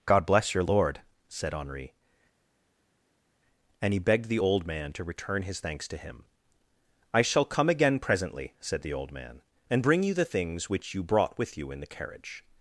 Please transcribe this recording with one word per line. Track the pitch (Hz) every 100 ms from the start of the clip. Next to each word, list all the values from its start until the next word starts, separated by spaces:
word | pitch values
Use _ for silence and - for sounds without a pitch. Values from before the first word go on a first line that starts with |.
"'God | - 98
bless | 82 101 -
your | -
lord,' | 87 101 78 69 _ _ _
said | - 78
Henri; | 76 71 69 65 _ _ _ _ _ _ _ _ _ _ _ _ _ _ _ _ _ _ _
and | 104
he | 101
begged | 92 113 113
the | 113
old | 95 98
man | 85 78 73
to | 73
return | 85 85 - 98
his | 95 92
thanks | 85 76 -
to | 98
him. | - 58 _ _ _ _ _ _ _ _ _
"'I | 113
shall | 120 151
come | 143 - 151
again | 156 143 135
presently,' | - 98 92 65 67 _
said | - 78
the | 73
old | 69 67
man, | 67 62 65 _ _ _
'and | 127
bring | 127 170
you | 196
the | 180
things | 170 98 85 85 -
which | 95 -
you | 98
brought | 85 107 87 -
with | 123 -
you | 69
in | 69
the | 71
carriage.' | - - - - - _ _